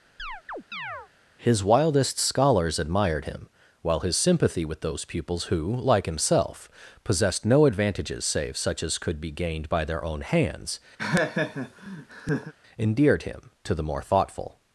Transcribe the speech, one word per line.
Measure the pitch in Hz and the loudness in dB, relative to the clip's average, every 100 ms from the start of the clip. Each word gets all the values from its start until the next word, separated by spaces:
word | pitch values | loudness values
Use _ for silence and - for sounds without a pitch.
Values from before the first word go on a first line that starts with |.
| _ - 1077 855 - - - 1077 906 587 - _ _ _ | _ -14 -12 -12 -12 -14 -12 -12 -10 -12 -14 _ _ _
His | 123 107 | 0 2
wildest | 98 120 160 139 131 - | 6 4 6 2 0 -2
scholars | - - 139 104 82 78 | -2 2 4 4 2 -2
admired | 76 95 98 76 | 0 0 0 -2
him; | - - - _ _ _ | -6 -12 -16 _ _ _
while | 82 78 | -2 0
his | 90 - | 0 0
sympathy | 180 170 117 - | 2 4 2 0
with | 78 78 | -4 -4
those | 82 - | -6 -6
pupils | - 87 78 87 | -6 -8 -4 -6
who, | - 90 80 | -2 -2 -2
like | 123 123 107 87 | -2 2 2 0
himself, | 80 - 156 - - - - - - | -4 2 2 0 -8 -20 -20 -20 -12
possessed | - 90 101 - 104 | -2 2 2 0 4
no | 135 147 | 6 6
advantages | 95 104 95 78 62 | 4 0 0 -6 -6
save | - 90 65 - | -4 -2 -4 -4
such | 95 82 | -4 -2
as | 82 - | -4 -4
could | - 76 | -4 -4
be | 82 | -6
gained | 76 87 80 76 | -4 -4 -4 -2
by | 85 | -2
their | 78 80 | 0 -4
own | 80 78 | -4 -6
hands, | 71 170 110 - - - - - - 175 151 170 147 143 120 - 202 175 139 - - 147 - - _ - | 0 2 2 -2 -10 -10 -14 -10 0 2 2 -2 -4 -6 -10 -12 -14 -14 -16 -12 -2 -2 -4 -18 _ -2
endeared | 110 110 147 90 | 0 4 6 4
him | - - - _ | 0 -10 -16 _
to | - 85 | -2 -2
the | 76 | 0
more | 69 | -4
thoughtful. | - 95 - - 50 - _ | 2 4 4 -4 -10 -12 _